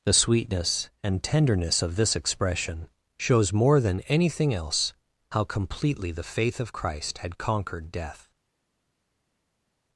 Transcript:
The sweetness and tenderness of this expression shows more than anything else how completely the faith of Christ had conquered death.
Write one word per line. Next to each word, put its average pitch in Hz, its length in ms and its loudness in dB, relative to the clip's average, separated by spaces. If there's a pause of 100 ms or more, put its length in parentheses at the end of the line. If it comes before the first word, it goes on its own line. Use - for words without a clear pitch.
The 101 100 4
sweetness 110 760 2 (140)
and 95 180 0
tenderness 110 600 2
of 87 160 -2
this 110 180 2
expression 82 720 -4 (300)
shows 110 340 4
more 127 300 6
than 95 260 0
anything 151 460 2
else 80 400 -2 (380)
how 107 120 0
completely 101 680 -2
the 82 120 -8
faith 120 380 -2
of 113 100 -6
Christ - 460 -6
had 87 200 -8
conquered 90 540 -4
death. - 380 -10 (1700)